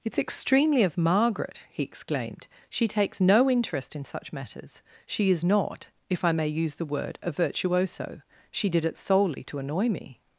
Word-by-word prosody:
"It's 225 - -3
extremely 275 0 +4
of 185 -6 +1
Margaret," 200 +7 +1
he - - -3
exclaimed. - - -6 0.2
"She 230 - +1
takes 205 -2 -1
no 215 +8 +6
interest 235 - -1
in 145 - -6
such - - -10
matters. 135 -3 -10 0.2
She 205 -2 +1
is 175 -2 +2
not, 200 +2 +1 0.2
if 180 0 -2
I 170 - +5
may 160 -1 0
use 155 -1 -2
the 170 - -4
word, 145 -1 -4
a 175 - -2
virtuoso. 180 +3 -1 0.3
She 200 - 0
did 165 -1 +1
it 165 - -2
solely 190 -8 +1
to 145 - -8
annoy 155 - -1
me." 145 - -7
180 Hz, 180 wpm, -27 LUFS, 155-210 Hz, 0.3 s, no